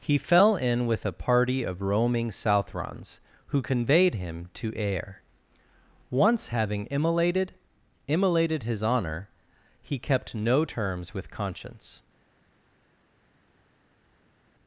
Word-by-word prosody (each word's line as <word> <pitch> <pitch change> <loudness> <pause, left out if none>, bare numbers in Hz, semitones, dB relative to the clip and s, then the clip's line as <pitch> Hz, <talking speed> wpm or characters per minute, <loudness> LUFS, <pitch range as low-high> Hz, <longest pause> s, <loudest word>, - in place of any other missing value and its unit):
He 145 - +2
fell 190 +8 +6
in 125 -6 0
with 115 -1 -1
a - - -1
party 125 +1 +2
of 90 -2 -5
roaming 115 +4 +1
Southrons, 100 -2 -2 0.3
who 140 - 0
conveyed 135 +9 +3
him 85 -3 -7
to 110 - -4
Ayr. 100 -2 -3 0.9
Once 210 - +4
having 105 -3 -2
immolated 170 +5 +1 0.6
immolated 165 - +2
his 110 -2 -3
honor, 100 -6 -1 0.5
he 140 - -4
kept 130 0 -1
no 120 +7 +2
terms 95 - -4
with - - -8
conscience. - - -7
120 Hz, 105 wpm, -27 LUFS, 105-150 Hz, 0.9 s, fell